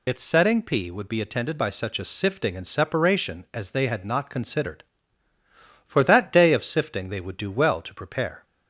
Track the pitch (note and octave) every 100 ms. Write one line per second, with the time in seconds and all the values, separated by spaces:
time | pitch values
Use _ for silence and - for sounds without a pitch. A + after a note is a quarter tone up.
0 | - - - D#3+ F#3+ A#3 A3 A#2+ F2 F#2
1 | G2 A2 G#2 A#2+ A#2+ D3+ G#2 - A2+ -
2 | - - F#3+ F#3+ G#2 F2+ F#2 - D3+ D#3+
3 | E3+ G3 - E2+ - A2+ F#2+ C3+ C3 F#2
4 | G2 B2+ C#3+ C3+ A2+ D3+ A2 D2+ _ _
5 | _ _ _ _ _ _ - _ _ C#3+
6 | C3 A#3 F#3+ F3 E3+ B2+ - D#3 - G2
7 | F#2 G2 F2+ F2 G2+ G2+ D#3 E2+ - -
8 | F#2 - A2 - _ _